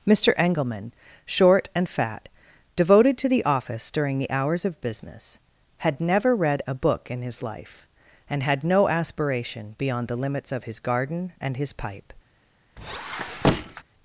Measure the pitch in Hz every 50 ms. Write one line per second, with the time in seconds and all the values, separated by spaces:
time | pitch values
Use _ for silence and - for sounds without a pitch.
0 | _ 196 214 - - 226 - - 165 175 180 151 135 123 113 101 101 120 _ _
1 | _ - - - _ - - - 190 180 185 190 - - _ 170 185 - - -
2 | 120 113 107 - _ - _ _ _ _ _ _ _ _ _ - 175 160 202 208
3 | 233 269 262 - - 254 262 240 - 147 139 131 - - 113 113 - - - 160
4 | 147 139 135 135 135 - - 135 135 147 165 175 - 196 165 _ - 120 110 -
5 | - - - - - - - - _ _ _ _ _ _ _ _ - 165 143 131
6 | 165 170 180 208 214 254 247 208 170 147 143 139 - - 135 131 - 156 127 -
7 | _ - 127 123 123 123 - - 127 113 104 - - - - - _ _ _ _
8 | _ _ _ _ _ _ 147 143 127 147 143 135 147 165 180 196 202 - 156 170
9 | 160 - - - 151 143 131 120 120 - - 120 107 104 107 - 139 135 123 120
10 | 120 110 120 120 135 139 139 139 - - 135 120 - 120 110 - - 127 120 123
11 | 135 139 165 170 180 180 - _ - 135 127 120 143 139 - - - 107 98 101
12 | _ _ - - _ _ _ _ _ _ _ _ _ _ _ - - - - -
13 | - - - - - - - - - - - - - - - - - _ _ _